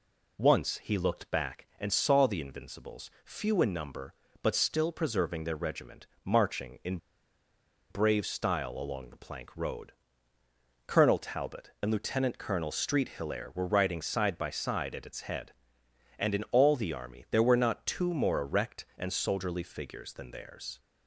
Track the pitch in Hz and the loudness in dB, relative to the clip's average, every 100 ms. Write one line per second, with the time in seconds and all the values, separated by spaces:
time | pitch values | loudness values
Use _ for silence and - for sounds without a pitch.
0 | _ _ _ - 123 117 73 - - 101 | _ _ _ 2 6 6 2 -8 -2 0
1 | 90 - - 82 67 - - _ 101 - | 0 -2 -4 -2 -2 -8 -20 _ -2 -2
2 | - 139 131 95 69 67 69 - 62 57 | 4 4 4 0 -4 -10 -12 -12 -12 -12
3 | - _ - - 214 208 123 85 76 67 | -16 _ -18 -6 0 2 2 0 -4 -8
4 | 69 _ _ _ 110 - - 156 160 - | -10 _ _ _ 0 2 0 0 -2 -2
5 | 156 107 82 82 80 78 80 - 60 57 | 0 2 0 0 -2 -2 -2 -4 -12 -16
6 | - _ - 113 104 - 62 62 92 92 | -20 _ 2 4 4 0 -10 -8 -4 -4
7 | _ _ _ _ _ _ _ _ _ - | _ _ _ _ _ _ _ _ _ 0
8 | 107 107 - - 98 85 67 64 71 67 | 2 2 0 -4 -2 0 -2 -6 -4 -6
9 | 64 - - 69 62 82 80 60 50 _ | -8 -16 -12 -10 -10 -4 -4 -4 -12 _
10 | _ _ _ _ _ _ _ _ - 170 | _ _ _ _ _ _ _ _ 2 6
11 | 143 92 - - 67 - - _ 104 107 | 8 6 0 -6 -4 -8 -14 _ 0 0
12 | - 135 131 - - 92 78 - - 143 | 0 -2 -2 -2 -2 0 0 -2 0 0
13 | 135 - 78 64 60 90 90 101 95 85 | 0 -4 -6 -4 -6 -4 2 4 4 0
14 | - 120 104 87 76 - - 101 69 69 | -2 2 0 0 -4 -4 -2 -2 -2 -6
15 | 71 - - 78 - _ _ _ _ _ | -10 -12 -6 -6 -8 _ _ _ _ _
16 | _ - 110 98 107 123 143 143 95 69 | _ -4 0 0 2 4 6 4 -2 -4
17 | 62 62 - 110 117 123 120 - - - | -8 -14 0 2 6 4 4 0 -6 -2
18 | 175 165 104 78 71 92 113 - - - | -2 2 2 2 2 0 0 -8 -20 -8
19 | 92 - - 98 92 87 85 - 69 58 | -6 -4 -2 -2 -2 -4 -6 -8 -10 -10
20 | 60 - 64 60 - - - - _ _ | -12 -12 -12 -12 -14 -14 -14 -14 _ _